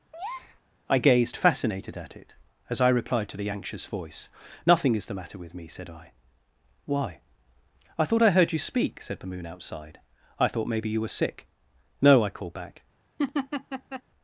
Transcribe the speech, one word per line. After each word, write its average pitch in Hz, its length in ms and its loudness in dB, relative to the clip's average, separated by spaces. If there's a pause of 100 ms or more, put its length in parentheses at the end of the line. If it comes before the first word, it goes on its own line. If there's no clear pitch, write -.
(880)
I 135 100 2
gazed 123 360 4
fascinated 107 640 0
at 82 180 -12
it, - 200 -20 (340)
as 117 100 -4
I 127 80 4
replied 120 420 0
to - 80 -10
the 104 120 -4
anxious 101 380 -8
voice: 85 420 -8 (380)
"'Nothing 151 300 4
is 104 100 -4
the 104 80 -8
matter 92 240 -10
with 87 160 -12
me,' 85 140 -12
said 87 220 -10
I. 82 220 -16 (760)
'Why?' 139 340 -4 (800)
"'I 156 80 2
thought 226 160 2
I 214 100 6
heard 170 200 4
you 165 60 -2
speak,' - 440 -2
said - 180 -8
the 95 80 -8
moon 90 180 -6
outside. 82 540 -12 (400)
'I 123 80 6
thought 113 200 -2
maybe 110 220 -2
you 110 100 0
were 110 80 -2
sick.' - 380 -4 (540)
"'No,' 139 240 10
I 101 60 0
called 90 240 -10
back. 87 280 -14 (1400)